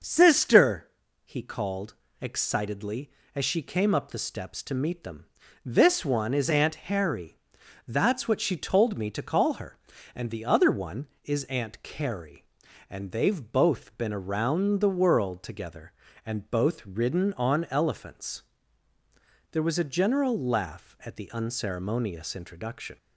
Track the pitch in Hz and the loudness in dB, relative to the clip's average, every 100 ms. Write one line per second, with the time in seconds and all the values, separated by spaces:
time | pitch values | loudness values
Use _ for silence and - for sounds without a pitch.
0 | - - 349 277 - 226 135 92 - _ | -4 6 8 8 8 8 8 0 -8 _
1 | _ _ _ - 127 - 101 95 - _ | _ _ _ -10 -8 -6 -4 -4 -8 _
2 | _ _ 127 - - 113 104 98 101 113 | _ _ -8 -6 -2 -2 -2 -6 -6 -8
3 | 147 _ _ 143 - 170 - 180 208 170 | -8 _ _ -6 -2 -4 -4 0 2 0
4 | - 113 - - 92 - - 127 151 175 | -2 -10 -8 -8 -10 -12 -6 -2 -2 -4
5 | - 78 - _ - - 127 127 339 - | -10 -14 -18 _ -20 -14 -2 4 4 4
6 | 151 117 107 139 127 147 156 - - 196 | 0 0 2 0 2 2 2 -2 -4 -2
7 | 196 107 80 _ _ _ - - - 120 | -2 -4 -8 _ _ _ -20 -20 -4 0
8 | 196 254 - 214 - 170 - 190 233 147 | 2 0 -2 -2 0 -4 2 4 4 2
9 | 107 - 120 165 294 240 71 - _ - | -4 -4 -2 2 2 -2 -10 -16 _ -20
10 | - 135 120 110 113 226 339 117 85 101 | -16 -8 -6 -4 0 4 4 2 -4 -8
11 | 143 _ - 147 135 131 113 - - - | -10 _ -4 -4 -2 -4 -4 -10 -16 -6
12 | 143 98 78 71 _ _ - - - 98 | -4 -4 -10 -18 _ _ -20 -20 -12 -8
13 | 98 110 160 190 113 131 165 131 - - | -6 0 0 0 -2 4 4 2 -6 -6
14 | 113 104 92 101 117 165 202 202 202 180 | -4 -2 -2 0 0 2 2 2 2 2
15 | 180 135 95 90 - 101 87 82 78 _ | 4 4 2 -4 -10 -8 -10 -10 -18 _
16 | - - - 107 - 117 135 - 101 95 | -20 -14 -6 -6 -2 2 2 0 -10 -2
17 | 120 170 202 190 127 151 170 139 160 - | 0 2 0 0 0 0 0 0 0 -2
18 | 87 - - - _ _ _ _ _ _ | -12 -14 -12 -12 _ _ _ _ _ _
19 | _ _ _ _ _ 160 160 160 151 165 | _ _ _ _ _ -2 0 0 -2 0
20 | 196 277 269 220 127 113 87 82 - _ | 2 2 0 0 0 0 -2 -10 -20 _
21 | 117 - 101 117 113 - 104 90 95 117 | -12 -10 -8 -4 -4 -2 -4 -4 -2 -2
22 | 113 82 - 95 85 85 110 123 - - | -2 -4 -10 -10 -12 -10 -10 -10 -14 -16
23 | _ | _